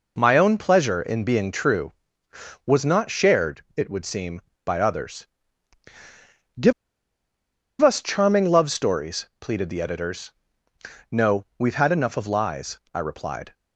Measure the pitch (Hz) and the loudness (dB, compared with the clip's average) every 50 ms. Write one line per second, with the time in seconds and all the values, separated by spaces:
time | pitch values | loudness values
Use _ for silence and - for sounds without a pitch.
0 | _ _ _ 120 120 120 127 151 185 208 220 208 - - 185 190 147 117 92 87 | _ _ _ 0 2 4 6 6 4 4 2 0 2 4 4 4 4 2 -2 -2
1 | - - 113 113 104 107 123 110 98 98 95 - - 147 113 87 73 71 _ _ | -2 -4 -4 -4 0 0 0 0 0 -2 -6 -2 0 0 0 0 -4 -8 _ _
2 | _ _ _ _ _ _ - - - - - _ _ - 135 139 135 143 170 202 | _ _ _ _ _ _ -20 -20 -20 -20 -20 _ _ 2 2 2 2 2 0 0
3 | 226 - - - - 196 180 104 82 78 71 - _ _ _ - - - 98 95 | 0 -4 -4 2 4 4 4 4 0 -4 -6 -10 _ _ _ -6 -6 -4 -6 -8
4 | 85 - - 104 90 87 85 87 _ _ _ _ _ - 87 85 101 110 87 78 | -8 -6 -8 -8 -8 -8 -10 -12 _ _ _ _ _ -4 -2 0 0 0 0 -2
5 | 64 60 - - - _ _ _ _ _ _ _ _ _ _ _ _ - - - | -10 -10 -14 -20 -20 _ _ _ _ _ _ _ _ _ _ _ _ -20 -20 -20
6 | - - - - - _ _ _ _ _ _ 123 123 220 - _ _ _ _ _ | -20 -20 -20 -20 -20 _ _ _ _ _ _ 2 2 2 2 _ _ _ _ _
7 | _ _ _ _ _ _ _ _ _ _ _ _ _ _ _ - 302 269 226 - | _ _ _ _ _ _ _ _ _ _ _ _ _ _ _ 4 4 4 4 2
8 | - - - - 202 202 202 202 190 175 170 165 160 147 - - - 107 90 78 | -6 -6 -2 2 2 4 4 2 4 6 4 4 4 2 -4 -2 0 0 0 0
9 | 76 78 - - - _ _ _ - - 113 95 98 82 90 85 82 80 87 85 | -4 -6 -10 -10 -12 _ _ _ -8 -6 -4 -4 -4 -4 -4 -6 -6 -6 -6 -6
10 | 85 87 92 - - - _ _ _ _ _ _ _ _ _ _ - - - - | -6 -8 -8 -10 -16 -20 _ _ _ _ _ _ _ _ _ _ -20 -20 -20 -20
11 | _ _ - 117 113 107 101 101 101 _ _ _ 123 120 - - 143 147 180 165 | _ _ 0 2 2 2 2 0 -2 _ _ _ -2 -2 2 2 2 2 2 0
12 | 135 117 - 127 101 101 101 104 110 95 78 67 69 - - _ _ _ - 87 | -2 -2 -4 -6 -6 -2 -2 -2 -2 -2 -6 -8 -12 -14 -16 _ _ _ -8 -6
13 | 80 76 73 - - 80 69 58 - - _ _ _ _ _ | -6 -6 -8 -8 -10 -8 -8 -10 -12 -16 _ _ _ _ _